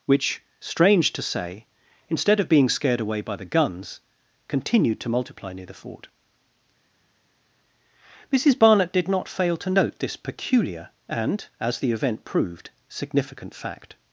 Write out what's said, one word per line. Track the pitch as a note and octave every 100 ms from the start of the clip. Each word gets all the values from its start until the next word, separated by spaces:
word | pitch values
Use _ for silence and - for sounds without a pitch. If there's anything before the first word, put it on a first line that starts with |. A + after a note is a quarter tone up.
which, | - C#3 - - _ _
strange | - - F#3 G3+ -
to | -
say, | - A2 F2 G2 _ _ _ _ _
instead | D#3+ - G#3
of | F3
being | D#3 B2+
scared | - C3+ A#2+
away | G#2+ G#2+
by | G#2
the | G2
guns, | F#2 E3 C3+ F2+ G2 - _ _ _ _ -
continued | C#3 C#3 A#3 C3 G#2+
to | -
multiply | A#2+ B2+ - F#2+
near | F#2
the | F#2
fort. | - A2+ G2 - _ _ _ _ _ _ _ _ _ _ _ _ _ _ _ _ _ _ _ _ - -
Missus | C4 D4
Barnett | B3 A3 G#3 F3+
did | F#3 F3
not | F#3+ -
fail | - F3+ E3
to | F#3+
note | F#3+ B2 -
this | B2+ -
peculiar, | - - - B3+ C3 E2 - _ -
and, | B2+ A2+ G3+ - _
as | A#2 -
the | B2+
event | A2+ C3+ G#2+
proved, | - F3+ G2 E2+ - _ _
significant | - C#3+ C#3+ C#3 - F#2
fact. | - G#2+ E2 - - _